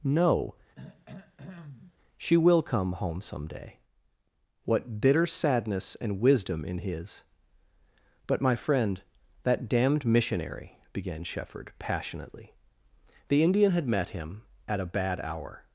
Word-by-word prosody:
"No. 160 +5 +2 1.6
She 170 - +3
will 170 0 +7
come 95 - -1
home 90 -2 -4
some 75 -6 -5
day." - - -14 0.8
What 110 -4 -1
bitter 140 +7 +5
sadness 120 - 0
and 100 -4 -4
wisdom 115 - +3
in 90 +2 -5
his! 90 -1 -6 1.0
"But, - - 0
my 130 -2 +4
friend, 115 -8 0 0.4
that 125 -1 0
damned 135 +4 +2
missionary" 115 0 0
began 80 +2 -6
Shefford, - - -8
passionately. - - -7 0.7
The 145 +2 +4
Indian 195 +4 +5
had 170 -7 0
met 100 -6 0
him 90 +4 -10 0.2
at 105 -2 -1
a 95 - -3
bad 95 0 -2
hour. 80 -2 -8
115 Hz, 120 wpm, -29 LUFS, 95-140 Hz, 1.6 s, will